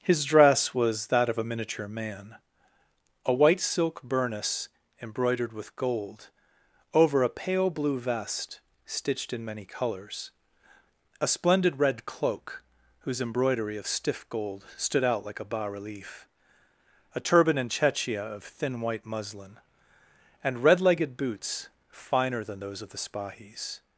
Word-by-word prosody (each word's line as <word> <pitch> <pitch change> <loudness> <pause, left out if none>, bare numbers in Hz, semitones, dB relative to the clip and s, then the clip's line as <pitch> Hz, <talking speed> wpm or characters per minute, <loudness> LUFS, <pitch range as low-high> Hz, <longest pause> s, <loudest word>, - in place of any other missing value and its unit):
His 165 -6 +3
dress 145 -1 +8
was 115 -3 0
that 120 -1 +4
of 115 - -2
a 115 - 0
miniature 110 -2 -5
man; 110 0 -9 0.9
a 130 - +2
white 150 +7 +6
silk 165 -5 0
burnous, 125 -5 -1 0.3
embroidered 120 +1 -2
with 110 -1 -11
gold, 115 -6 -4 0.6
over 155 -4 +6
a 125 - +4
pale 185 +5 0
blue 145 -5 -2
vest, 120 -3 -4 0.2
stitched - - -3
in 115 -2 -6
many 110 -2 -9
colours; 95 - -6 0.9
a - - 0
splendid 180 -3 +4
red 140 -2 +1
cloak, - - -4 0.4
whose 130 0 -4
embroidery 120 -3 0
of 100 - -10
stiff - - -2
gold 100 -3 -6
stood 145 -3 +1
out 120 -5 +1
like 105 - -10
a - - -8
bas 110 0 -4
relief; 100 -1 -11 0.9
a - - -3
turban 165 -4 +5
and 125 -2 -2
chechia 115 -5 +1
of 105 -2 -10
thin 130 -6 -6
white 115 -1 -4
muslin; 105 -2 -9 0.8
and 125 -3 -2
red 180 +4 +8
legged 170 -7 +3
boots 125 -7 -4 0.2
finer 130 -3 -1
than 100 -2 -10
those 100 -1 -8
of - - -13
the - - -16
Spahis. 100 +2 -8
120 Hz, 145 wpm, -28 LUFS, 105-140 Hz, 0.9 s, dress